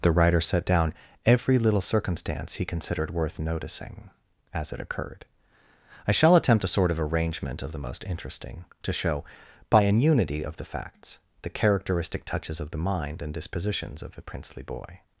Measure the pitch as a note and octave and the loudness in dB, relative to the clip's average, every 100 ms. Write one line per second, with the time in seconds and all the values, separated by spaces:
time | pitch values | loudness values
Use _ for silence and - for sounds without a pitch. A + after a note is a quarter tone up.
0 | F2 E2 E2+ E2+ - F2+ - F2 E2 - | 4 6 6 4 2 0 2 2 2 -4
1 | - _ - A#2+ - B2+ A2+ G#2 - A2 | -20 _ 2 4 4 4 4 2 2 0
2 | - E2+ - D#2 E2 - F2+ E2 - E2+ | 0 -4 -4 -6 -6 -6 -4 -4 -2 -2
3 | D#2 E2 D#2 - D#2+ E2 C2+ - - - | -2 -2 -2 -2 -2 -2 -4 -6 -6 -14
4 | - _ _ _ _ E2 D2+ - - - | -18 _ _ _ _ -6 -6 -6 -6 -6
5 | - - - _ _ _ _ _ _ - | -8 -10 -20 _ _ _ _ _ _ -6
6 | - G#2 D#3+ F3+ - A2 - - F2 E2 | -2 4 6 6 6 4 4 2 2 2
7 | D#2 E2 E2 - C2+ - C#2+ D2+ C2 - | 0 0 0 -2 -6 -6 -6 -6 -8 -8
8 | - F2 C2 - - - - _ - - | -6 -6 -6 -8 -8 -12 -16 _ -6 -2
9 | F2 D2 - - - - _ G#2 G2+ A2 | 0 -2 -6 -20 -20 -20 _ 4 6 4
10 | D3 D3 F#2+ D2+ - - - C2+ - _ | 4 4 2 -2 -6 -8 -8 -8 -8 _
11 | - - _ _ - - G#2+ G2 - F2 | -14 -14 _ _ -10 2 2 4 2 -2
12 | E2 - - D#2+ - D#2+ D#2 D#2 F2 F#2 | 0 -6 -4 -6 -4 -6 -4 -2 -2 -2
13 | D2 D#2 D2+ D#2 - F2+ G#2 G2+ G#1 D2 | -4 -6 -6 -6 -4 -2 -2 -4 -6 -8
14 | - - - C2+ - - C2 B1 G1+ F#2 | -10 -12 -12 -10 -10 -10 -10 -10 -10 -18
15 | _ _ | _ _